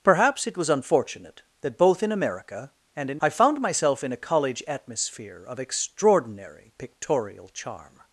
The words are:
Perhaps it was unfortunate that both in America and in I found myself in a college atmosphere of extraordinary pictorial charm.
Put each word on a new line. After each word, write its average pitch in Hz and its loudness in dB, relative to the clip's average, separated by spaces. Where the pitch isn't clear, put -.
Perhaps 214 4
it 202 -8
was 160 -2
unfortunate 127 0
that 131 -6
both 180 4
in 214 -2
America 120 -6
and 139 -8
in 143 -8
I 151 2
found 269 4
myself 160 0
in 127 -4
a 120 -4
college 139 0
atmosphere 110 -10
of 127 -10
extraordinary 113 0
pictorial 101 -4
charm. 76 -16